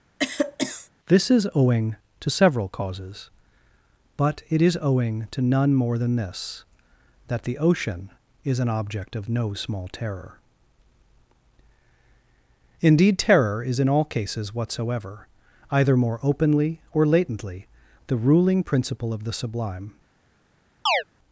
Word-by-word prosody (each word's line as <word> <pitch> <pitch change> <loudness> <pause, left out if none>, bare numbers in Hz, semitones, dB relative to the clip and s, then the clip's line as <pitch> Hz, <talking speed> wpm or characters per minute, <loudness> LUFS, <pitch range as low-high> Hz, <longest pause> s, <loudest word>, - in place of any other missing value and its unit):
This 190 +6 +5
is 225 -5 +5
owing 115 -6 +2 0.2
to 145 - -2
several 130 - +4
causes; 95 +1 -9 0.9
but 145 +1 0
it 160 -1 +1
is 170 0 +4
owing 120 -6 -1
to 130 - -5
none 135 +2 +3
more 120 -2 +1
than 120 0 0
this, 105 -7 -6 0.6
that 120 -3 -4
the 125 +3 -5
ocean 115 - 0 0.3
is 130 -2 -1
an 120 - 0
object 110 -1 -5
of 110 0 -9
no 115 -3 -2
small 95 -2 -7
terror. 100 -4 -10 2.4
Indeed 175 +5 +6
terror 115 - +4
is 130 +1 -2
in 135 - +3
all 150 +2 +3
cases 110 -4 -5
whatsoever, 115 -3 -6 0.4
either 140 -1 +4
more 115 -2 0
openly 150 +2 +1
or 155 0 +3
latently, 110 - 0 0.4
the 130 - 0
ruling 175 +10 +4
principle 125 -6 -2
of 105 -1 -9
the 115 - -5
sublime. 110 -4 -7
120 Hz, 120 wpm, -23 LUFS, 110-150 Hz, 2.4 s, Indeed